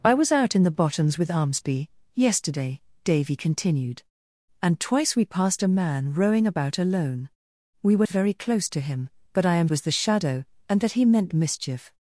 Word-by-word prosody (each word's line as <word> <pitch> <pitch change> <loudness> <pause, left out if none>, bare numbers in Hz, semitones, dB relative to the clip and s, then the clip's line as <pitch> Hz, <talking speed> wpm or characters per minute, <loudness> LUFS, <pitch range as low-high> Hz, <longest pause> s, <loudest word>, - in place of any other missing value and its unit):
"I 225 +3 +6
was 315 +2 +2
out 265 -8 +3
in 190 - +6
the 180 - +3
bottoms 155 -1 0
with 175 0 0
Armsby, 140 -3 -2 0.3
yesterday," 150 - 0 0.2
Davy 150 -6 +1
continued, 150 -5 -2 0.6
"and 170 -3 +1
twice 285 +5 +1
we 230 -3 +3
passed 185 0 0
a 200 - +2
man 150 -7 0
rowing 215 +4 +3
about 150 -5 -2
alone. 155 -9 -2 0.5
We 205 +1 +5
were 215 +1 +3
very 200 0 0
close 225 -5 -1
to 155 - -4
him, 135 -2 -6 0.2
but 190 -1 +2
I 175 - +4
am 170 -1 +3
was 150 -2 0
the 160 - -3
shadow, 150 -9 0 0.2
and 200 0 +2
that 225 0 0
he 250 +2 +3
meant 215 -5 +4
mischief. 145 -5 -3
175 Hz, 185 wpm, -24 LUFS, 145-205 Hz, 0.6 s, I